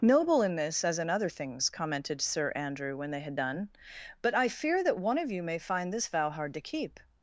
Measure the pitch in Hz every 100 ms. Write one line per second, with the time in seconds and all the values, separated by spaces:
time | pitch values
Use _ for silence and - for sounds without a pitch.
0 | 226 285 339 302 202 165 151 160 175 165
1 | 165 196 185 - 139 127 - - 156 143
2 | - 143 - 165 143 - 143 139 139 135
3 | 143 143 147 139 131 147 208 - - -
4 | - - 240 240 254 - 302 359 359 185
5 | 190 277 311 185 170 165 - 185 180 220
6 | - 165 151 156 147 151 - 311 214 -
7 | - _